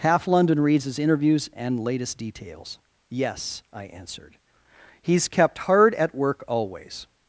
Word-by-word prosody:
Half 170 +4 +2
London 175 -4 +3
reads 145 -1 +2
his 135 -1 -7
interviews 150 0 +1
and 120 -1 -5
latest 125 +1 -5
details." 110 -1 -13 0.3
"Yes," - - -6
I 105 - -14
answered. 90 -2 -16 0.6
"He's 175 -1 +1
kept 165 -4 +2
hard 210 +4 +5
at 160 -1 -2
work 140 0 -2
always. 100 - -7
145 Hz, 140 wpm, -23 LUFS, 120-160 Hz, 0.6 s, hard